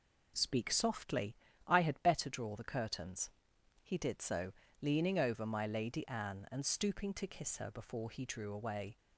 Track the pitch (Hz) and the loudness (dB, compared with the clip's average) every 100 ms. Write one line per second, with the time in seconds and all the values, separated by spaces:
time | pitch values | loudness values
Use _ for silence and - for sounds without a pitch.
0 | _ _ _ - - 127 - - 233 - | _ _ _ -4 2 0 2 2 2 0
1 | - 135 104 - - - - 175 160 135 | -2 -2 -2 -8 -20 -18 4 6 6 6
2 | 175 156 139 127 110 104 - 135 110 - | 6 6 0 -4 -4 -4 -2 -2 0 -4
3 | 175 185 - _ _ _ _ _ - 180 | -8 -6 -6 _ _ _ _ _ -4 -2
4 | 139 - - 90 92 - - - 147 147 | 0 -2 -2 -2 -2 -8 -20 -4 2 4
5 | 175 190 127 113 110 110 107 110 113 160 | 4 4 2 2 0 0 0 0 -2 -4
6 | - 120 104 98 98 131 143 - 208 - | -4 -4 -2 -6 -6 -4 -2 0 0 0
7 | 202 190 190 - 151 - 107 107 - 120 | -4 -4 -6 -6 -6 -4 -6 -8 -6 -6
8 | 113 - 127 - 104 104 113 104 101 - | -4 -6 -6 -4 -4 -4 -2 -2 -4 -10
9 | _ | _